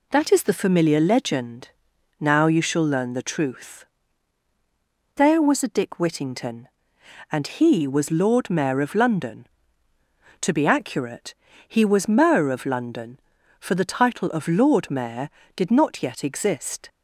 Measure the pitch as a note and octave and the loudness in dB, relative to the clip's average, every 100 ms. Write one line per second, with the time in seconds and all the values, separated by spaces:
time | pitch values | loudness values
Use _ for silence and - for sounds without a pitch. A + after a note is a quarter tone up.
0 | _ C#4+ D#4 F#4+ - - G3 F3 D#3+ D3+ | _ -2 2 2 2 -2 0 2 4 2
1 | E3 A#3 - C#3+ A#2+ A#2 - _ _ _ | 2 2 0 -6 -6 -16 -20 _ _ _
2 | _ _ D3 D3 D#3+ D#3+ D#3 E3+ D#3 C3+ | _ _ 0 4 4 2 0 -2 0 -2
3 | B2 B2 - - C#3+ - - - - _ | -4 -8 -8 -4 -4 -6 -20 -20 -20 _
4 | _ _ _ _ _ _ _ _ _ _ | _ _ _ _ _ _ _ _ _ _
5 | _ - C#4+ D#4+ D4 C4+ B3+ - F3 - | _ 2 4 4 2 0 -2 -4 -4 -4
6 | E3+ - C#3 B2 B2+ A#2 B2 _ _ _ | -4 -4 -8 -8 -10 -10 -18 _ _ _
7 | - - - D#3 C#3+ - E4 A3 C#3 C#3+ | -20 -20 -6 -6 -6 0 2 4 2 -2
8 | D3 D#3+ G3+ B3 - E3 C3+ C3 C#3+ G3+ | 0 0 2 0 0 -2 0 -2 -2 0
9 | B3 G3 C3 G#2 - _ _ _ _ _ | 0 0 -6 -14 -20 _ _ _ _ _
10 | _ _ _ _ - D#3 D3+ C#4 - D3+ | _ _ _ _ 4 6 6 2 0 -6
11 | A#2+ A#2+ - - _ _ _ A3+ G#3+ G3+ | -6 -12 -18 -20 _ _ _ 2 4 2
12 | - G#3+ A#3 A#3 C#3+ B2+ C#3 B2+ A#2+ A#2+ | 2 4 4 4 0 -2 -4 -6 -6 -12
13 | A#2 C3 _ _ _ _ - F#3 F#3 - | -14 -18 _ _ _ _ -6 -4 -4 0
14 | B3 - F3+ D#3+ D#3 E3+ C#4 A#3 - C3+ | 0 0 -6 -6 -2 2 2 2 -2 -8
15 | A#2+ A#2 C#3+ _ _ - F3+ A#3 G#3 - | -6 -10 -12 _ _ -8 0 2 2 -2
16 | C3+ A#2+ C#3+ - G#3+ D3+ - - - _ | -8 -6 -8 -4 -4 -4 -8 -14 -16 _